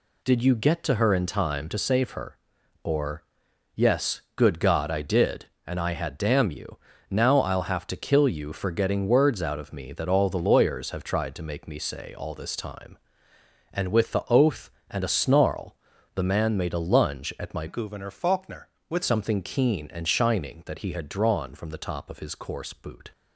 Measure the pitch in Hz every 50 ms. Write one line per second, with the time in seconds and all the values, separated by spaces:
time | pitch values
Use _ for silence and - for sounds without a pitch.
0 | _ _ _ _ _ - 127 120 120 135 127 110 - 143 165 - - - 123 104
1 | 113 107 98 90 90 87 - 104 90 76 73 71 76 87 - 104 - - 131 131
2 | 131 - - - 58 - - _ _ _ _ _ _ _ _ _ _ 90 80 76
3 | 73 73 76 78 _ _ _ _ _ _ _ _ _ _ _ 110 117 113 87 82
4 | - - - - _ _ _ - 123 107 85 80 - 98 85 76 76 76 80 78
5 | 73 - 101 120 110 67 - - - _ _ _ _ - 90 87 85 87 85 78
6 | 87 76 67 - 101 107 127 139 123 90 73 - - - - _ _ - - _
7 | _ _ 98 104 117 127 139 139 - 92 95 92 90 - 95 87 - - 95 -
8 | - - 139 147 147 131 87 76 73 73 78 - - 95 85 92 98 95 98 101
9 | 98 95 117 131 139 143 120 95 85 73 76 76 76 - 76 71 67 65 71 -
10 | 85 85 92 98 101 95 90 90 85 98 120 131 110 80 71 65 67 - - 78
11 | - - - 80 73 69 67 - 82 76 73 73 - - 76 - - - - -
12 | - - - - - 78 76 - - - - - - 73 - - - - - _
13 | _ _ _ _ _ _ _ _ _ _ _ _ _ _ - 98 95 92 95 117
14 | 113 - - - - - 120 127 151 156 - - - - _ _ _ _ - 98
15 | 92 - - - - 127 135 147 135 85 - 50 50 - _ _ _ _ _ _
16 | _ _ _ 98 90 92 95 104 110 113 110 95 90 87 87 85 82 87 107 135
17 | 117 71 71 67 69 - - - 87 - - 87 80 85 - 120 110 101 101 98
18 | 98 101 - - - 175 190 185 - - 92 78 - _ _ _ _ _ 160 175
19 | - - 117 110 101 - 107 98 90 - - 139 131 123 104 78 73 73 - 85
20 | 82 - - - 120 117 117 95 73 67 - 82 - - 87 - - 95 73 85
21 | 76 69 - 95 107 113 107 82 69 64 67 - - 80 76 - - - 76 71
22 | - - - - 78 76 - _ - - 82 71 71 - - _ - - 62 -
23 | - - _ _ _ _ _